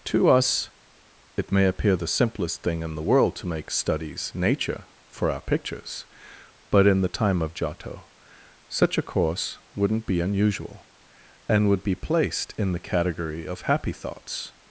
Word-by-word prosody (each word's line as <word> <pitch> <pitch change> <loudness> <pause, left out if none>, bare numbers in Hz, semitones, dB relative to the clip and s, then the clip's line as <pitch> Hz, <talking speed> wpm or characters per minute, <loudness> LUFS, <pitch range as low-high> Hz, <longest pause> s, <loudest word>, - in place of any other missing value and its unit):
To - - +3
us 130 0 +5 0.7
it - - -3
may 100 0 +5
appear 95 +1 +3
the 85 -2 -5
simplest 85 -4 0
thing 85 -1 -1
in 80 -1 -6
the 75 - -6
world 130 +9 +4
to 100 - -7
make 80 -3 -5
studies 80 -1 -1
nature - - 0 0.2
for - - -2
our - - -3
pictures, - - -4 0.6
but 100 -1 +7
in 95 -1 +5
the 90 - +1
time 95 -2 +1
of 80 0 -3
Giotto 75 -2 -7 0.7
such - - +2
a - - +3
course 80 +1 -1 0.2
wouldn't 110 +3 0
be 90 -3 0
unusual, 100 +3 -1 0.6
and 105 -1 +4
would 100 -2 +2
be 100 - +1
placed 160 - -1
in 100 -3 0
the 85 - -2
category 85 -3 -2
of 90 +3 -7
happy - - +1
thoughts. - - -8
95 Hz, 165 wpm, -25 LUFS, 85-100 Hz, 0.7 s, but